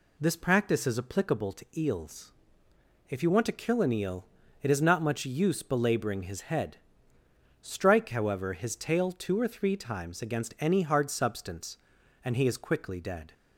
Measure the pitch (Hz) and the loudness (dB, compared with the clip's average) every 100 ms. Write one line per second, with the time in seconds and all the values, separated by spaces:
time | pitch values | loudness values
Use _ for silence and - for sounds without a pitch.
0 | _ _ 156 - - 190 202 151 131 117 | _ _ -2 -2 4 4 4 0 0 -2
1 | 123 196 190 117 101 - - 160 151 92 | -2 -2 0 -2 -2 -8 -12 -4 -2 -2
2 | 78 - - _ _ _ _ _ _ _ | -6 -16 -18 _ _ _ _ _ _ _
3 | _ 131 170 202 226 - - 240 156 110 | _ -2 2 4 2 -4 -2 2 2 2
4 | 98 92 - _ - - 135 143 160 175 | -2 -4 -10 _ -20 -6 0 4 4 4
5 | 151 143 135 127 196 - - 127 117 117 | 2 -2 -4 0 0 0 -2 2 2 2
6 | 107 98 90 98 - 160 85 - _ _ | 0 -4 -6 -10 -4 -4 -4 -8 _ _
7 | _ _ _ _ _ _ - - 190 226 | _ _ _ _ _ _ -14 2 6 6
8 | 220 120 107 95 95 90 117 - - 170 | 4 -2 0 0 -2 -4 -6 -6 -2 0
9 | 185 175 - 196 240 - 196 196 123 101 | 0 -4 -2 0 0 0 -2 -2 -4 -6
10 | 85 87 113 113 113 - 151 190 156 147 | -6 -8 -4 -4 -4 -2 2 2 4 2
11 | 143 - 123 - - 82 - - _ _ | 2 0 -2 -2 -10 -10 -12 -16 _ _
12 | _ _ 131 120 131 - - 160 - 92 | _ _ -4 2 2 0 -2 -4 -2 -8
13 | 95 87 78 _ _ | -6 -10 -12 _ _